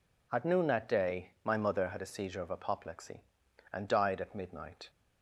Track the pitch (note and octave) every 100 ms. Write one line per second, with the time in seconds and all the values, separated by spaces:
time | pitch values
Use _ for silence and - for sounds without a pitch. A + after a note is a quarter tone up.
0 | _ _ _ B2 E3 F3+ D#3+ A#2 - A2
1 | F#2 F2+ F2+ _ G#2+ A2 G#2 G2 F#2 F#2+
2 | F#2+ - F#2+ F#2+ F2 F2+ - G2+ F2 E2
3 | - - _ _ _ - - F#2+ G2+ A2
4 | G2+ F#2 F2+ G#2 F#2 D#2 D2+ - - _
5 | _ _